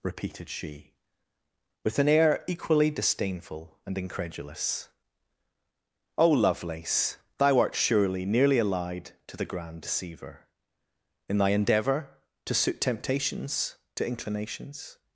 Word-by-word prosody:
repeated - - -7
she, 75 -2 -9 0.9
with 110 +5 -1
an 140 - +4
air 155 0 +5
equally 155 -3 +3
disdainful 85 - -2
and 95 - -6
incredulous. 90 -3 -4 1.3
O 165 +1 +7
Lovelace, 85 - +1 0.2
thou 140 -2 +5
art - - +2
surely 95 -5 +2
nearly 130 +6 +4
allied 90 -4 -2 0.2
to - - -13
the - - -2
grand 85 -2 -8
deceiver, 85 0 -5 0.8
in 100 - 0
thy 100 -1 +4
endeavour 110 +8 +2 0.4
to - - -2
suit - - +2
temptations 130 - -1 0.2
to - - -1
inclinations? 115 +4 -6
105 Hz, 110 wpm, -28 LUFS, 90-135 Hz, 1.3 s, O